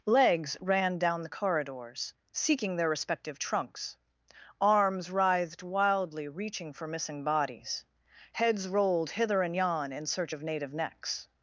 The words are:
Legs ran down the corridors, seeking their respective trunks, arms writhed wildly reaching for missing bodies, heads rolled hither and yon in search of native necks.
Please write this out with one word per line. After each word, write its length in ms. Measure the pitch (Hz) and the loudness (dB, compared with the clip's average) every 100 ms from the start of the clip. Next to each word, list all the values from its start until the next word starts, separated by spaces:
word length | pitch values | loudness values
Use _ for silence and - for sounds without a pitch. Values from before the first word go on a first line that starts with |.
| - | 6
Legs 500 | 254 247 170 147 - | 6 6 4 -2 -6
ran 380 | 185 190 185 180 | 0 2 2 2
down 240 | 170 170 | 0 0
the 160 | 160 - | -6 -4
corridors, 720 | 202 165 139 131 120 127 - _ _ | 0 0 -2 -8 -10 -10 -10 _ _
seeking 460 | - - 285 196 175 | -6 0 0 0 0
their 120 | 165 | 0
respective 480 | 151 - 165 - 139 | 0 -2 -6 -6 -8
trunks, 580 | - 190 127 - - - _ _ _ - - - | -2 -2 -4 -10 -12 -12 _ _ _ -20 -20 0
arms 520 | 202 214 196 190 170 | 4 6 4 0 -2
writhed 500 | 190 190 185 170 - | 2 4 4 0 -6
wildly 640 | 180 190 202 196 175 151 147 | -4 2 4 2 0 -6 -8
reaching 460 | 151 214 - 160 | -6 -6 -6 -10
for 140 | - 160 | -8 -6
missing 360 | 160 - 147 | -6 -6 -4
bodies, 600 | 143 156 139 120 - - _ _ _ - - | 0 2 0 -4 -10 -10 _ _ _ -20 -14
heads 340 | - 233 208 190 | 0 0 0 0
rolled 440 | 202 196 175 160 | 2 4 2 0
hither 320 | - 226 196 | -2 0 2
and 120 | 175 | 0
yon 360 | 175 185 165 139 | 0 0 0 -2
in 160 | 135 151 | -6 -4
search 260 | - 165 | -4 -4
of 100 | 147 | -4
native 320 | 160 156 139 | -4 -4 -4
necks. 540 | 151 151 - - - - _ | -4 -6 -6 -8 -8 -10 _